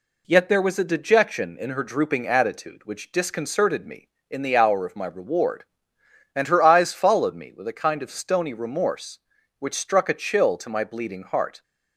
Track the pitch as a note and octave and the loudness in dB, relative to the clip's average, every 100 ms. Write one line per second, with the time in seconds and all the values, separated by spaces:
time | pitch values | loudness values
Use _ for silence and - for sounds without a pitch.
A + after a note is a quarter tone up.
0 | _ _ - F3 F3+ G3+ F#3+ F#3 F3 E3 | _ _ 2 2 4 0 2 -2 -2 -4
1 | - A3 - - F2+ E2+ A#2 C3+ A#2 A#2+ | 4 4 4 -4 -8 -8 -8 -6 -6 -2
2 | D3+ C3 G#2+ B2+ A2 - - - G#2+ G#2 | 0 -2 2 2 2 -2 -16 -16 -12 -12
3 | - F3 F3 - D3 - G#3 C3 E2 - | -6 -6 -4 -8 -4 0 0 0 -8 -18
4 | _ _ _ C3+ C#3 B2 A2 G2 F2+ G#2 | _ _ _ -8 0 4 4 2 -4 -6
5 | F#2 F2 F#2 E3+ A#2 - - _ _ _ | -10 -10 -6 -2 -2 -4 -18 _ _ _
6 | _ _ _ C#3 C#3 E3+ D#3+ F3 F3 - | _ _ _ -6 0 6 8 8 4 2
7 | F#3 G#3 G#2 E2 C2 - G#2 A2 D#3+ D3+ | 4 4 0 -4 -18 -10 -10 -4 -4 -4
8 | B2+ - - F#3 D#3+ A2 A#2 D3+ D3 - | -10 -12 -4 -2 -2 -8 -8 -4 -4 -4
9 | - - _ _ _ _ C#3 - - F#3+ | -12 -18 _ _ _ _ -8 -8 0 0
10 | F3 D3+ - G3+ C#3 F2 - A2 G#2 A#2 | 0 -6 -2 0 2 0 -6 -6 -6 -6
11 | A2+ F#2 F#2 C#3+ E2+ - _ _ _ | -10 -10 -6 -4 -4 -8 _ _ _